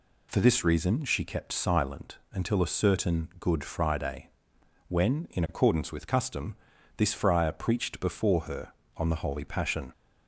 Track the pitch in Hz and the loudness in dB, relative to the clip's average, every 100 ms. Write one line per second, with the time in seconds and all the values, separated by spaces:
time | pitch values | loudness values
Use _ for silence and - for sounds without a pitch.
0 | _ _ _ 104 113 - 85 82 90 123 | _ _ _ 4 4 4 4 4 2 0
1 | 147 - - 85 - - - 85 69 69 | -2 -4 -4 -6 -6 -4 2 2 0 -6
2 | - - _ 95 92 98 90 - 104 95 | -14 -18 _ -6 -2 0 0 2 2 2
3 | 90 82 80 - 90 80 - - 80 73 | 0 -2 -4 -4 0 0 -2 -2 0 0
4 | 69 67 - _ _ _ _ _ _ 87 | -4 -8 -16 _ _ _ _ _ _ 0
5 | 98 147 170 - 82 - 123 82 73 73 | 2 0 -4 -2 -2 4 4 4 -2 -8
6 | - 127 - 73 76 - _ _ _ - | -2 -2 -2 -8 -8 -10 _ _ _ -2
7 | 107 - 101 87 82 - - 120 - - | -2 2 2 4 2 0 -2 -2 -4 -4
8 | 90 - 107 85 78 69 - _ _ - | -4 0 0 2 0 -8 -10 _ _ -4
9 | 82 82 78 71 71 - 87 - 65 _ | -2 0 -2 -6 -6 -4 -4 -4 -8 _
10 | _ _ | _ _